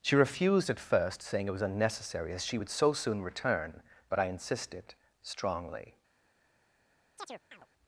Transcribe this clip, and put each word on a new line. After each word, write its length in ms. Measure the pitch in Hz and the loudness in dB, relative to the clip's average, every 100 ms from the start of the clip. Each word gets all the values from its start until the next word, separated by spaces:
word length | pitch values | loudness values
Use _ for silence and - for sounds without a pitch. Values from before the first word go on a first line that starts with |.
She 120 | - | 6
refused 540 | 143 131 - 185 196 - | 6 6 4 4 4 2
at 100 | 117 | -4
first, 420 | - 104 87 - | 2 2 2 -4
saying 260 | - 101 98 | -4 -4 -2
it 60 | |
was 80 | 95 | -2
unnecessary, 720 | 101 98 110 - - 85 82 | -2 2 0 0 -8 -8 -6
as 100 | 87 | -6
she 140 | - 117 | -4 -4
would 140 | 101 | -4
so 240 | - 151 | 2 2
soon 280 | 143 - 104 | 2 -2 -2
return; 600 | 90 - 131 95 78 - - - _ | -4 -4 0 0 -2 -12 -20 -20 _
but 100 | 95 | 0
I 100 | 92 | 0
insisted 680 | 92 - 123 - 90 - - _ _ | -2 -4 -6 -6 -12 -14 -20 _ _
strongly. 760 | - - 101 87 85 65 - _ _ _ _ _ _ _ _ _ _ _ _ - 262 214 _ 220 - _ | -14 -4 -2 -2 -6 -10 -12 _ _ _ _ _ _ _ _ _ _ _ _ -18 -14 -14 _ -20 -20 _